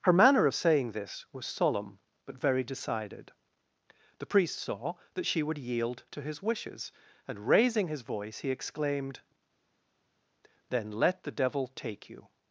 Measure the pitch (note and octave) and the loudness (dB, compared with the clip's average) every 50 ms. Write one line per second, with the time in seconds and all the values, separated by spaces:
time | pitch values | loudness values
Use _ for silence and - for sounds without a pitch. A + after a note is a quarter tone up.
0 | - F#3 E3+ F3+ G#3 C4 C#4 B3 E3+ C#3 - - - E3+ D#3+ C#3+ B2+ A#2 G2+ G#2+ | 6 6 8 8 8 8 8 6 4 4 2 2 2 4 4 4 2 -2 -4 -6
1 | G2+ G2 - - - _ - C3 - - - - F3+ D#3 B2 G2+ G#2 A2 G#2+ _ | -8 -8 -12 -16 -16 _ -12 -10 -10 -10 -2 0 2 2 2 0 -4 -6 -14 _
2 | _ _ _ _ _ - A#2+ - - C#3 C3 C3 B2+ A2+ C3+ - - - A#2+ A2 | _ _ _ _ _ -14 -8 -2 0 2 2 2 0 -2 -6 -8 -4 -4 -4 -4
3 | G#2+ G2+ G#2+ G#2 - - _ _ _ _ _ _ _ _ _ _ _ _ - _ | -4 -8 -10 -14 -16 -18 _ _ _ _ _ _ _ _ _ _ _ _ -20 _
4 | _ _ _ _ G#3+ - - G3+ F3+ D3 - - - - G#2+ G2+ A#2 D3+ F#3 _ | _ _ _ _ -8 2 4 4 4 4 -4 -8 -6 -6 -6 -4 -4 -6 -8 _
5 | - _ _ F#3 E3+ - - E3 D3+ D3 D#3 D3 C3 A#2+ B2 A#2 A#2 A#2+ B2 - | -16 _ _ -6 -4 -2 0 0 0 -2 -4 -4 -4 -2 0 0 0 -2 -4 -6
6 | - _ - - B2+ D3+ D3+ - F#3+ G#3+ A3+ - - - - - - - _ - | -12 _ -12 -8 -8 -8 -8 -4 -4 -4 -4 -2 -6 -10 -10 -10 -12 -14 _ -20
7 | - - _ _ _ - A2+ G2+ G#2+ A#2+ D3+ G3+ A#3+ B3 A3 A3+ F#3+ D#3+ D3+ C3+ | -20 -20 _ _ _ -10 -10 -6 2 4 6 6 6 4 2 0 -2 -2 -4 -8
8 | A2+ - A#2 G#2 G#2 A2 G#2+ - - C3+ C3 - - - _ D#3 D3+ C#3+ C#3+ C#3+ | -6 -6 -4 -4 -4 -6 -8 -4 -2 -2 -2 -2 -6 -10 _ -2 -2 0 0 -2
9 | C3+ C3+ C3+ - _ _ _ _ _ _ _ _ _ _ _ _ _ _ _ _ | -4 -6 -8 -12 _ _ _ _ _ _ _ _ _ _ _ _ _ _ _ _
10 | _ _ _ _ _ _ _ _ _ _ _ _ _ _ B2+ A#2+ G#2 G#2+ G#2 G#2+ | _ _ _ _ _ _ _ _ _ _ _ _ _ _ -2 -2 -2 -2 -2 2
11 | C3+ F3 F#3 _ - D3+ A#2 C#3+ C3 B2+ A#2+ C#3+ C3 B2 _ - - B2 G#2 G2+ | 2 2 2 _ -10 -8 -2 -2 -2 0 0 -2 -4 -4 _ -8 -8 -8 -8 -8
12 | - - A2 - - _ _ _ _ _ | -12 -16 -16 -16 -16 _ _ _ _ _